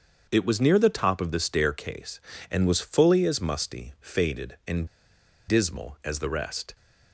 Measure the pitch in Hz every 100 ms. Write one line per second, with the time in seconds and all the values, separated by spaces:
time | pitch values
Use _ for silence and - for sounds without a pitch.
0 | _ _ _ 107 95 107 135 196 208 -
1 | 95 95 87 82 - 78 76 71 - 50
2 | - - - - - 90 92 90 - -
3 | 165 185 175 135 82 71 - 60 62 -
4 | - - 82 64 62 - - 87 82 _
5 | _ _ _ _ - 113 87 62 58 69
6 | 69 73 76 78 - - - - _ _
7 | _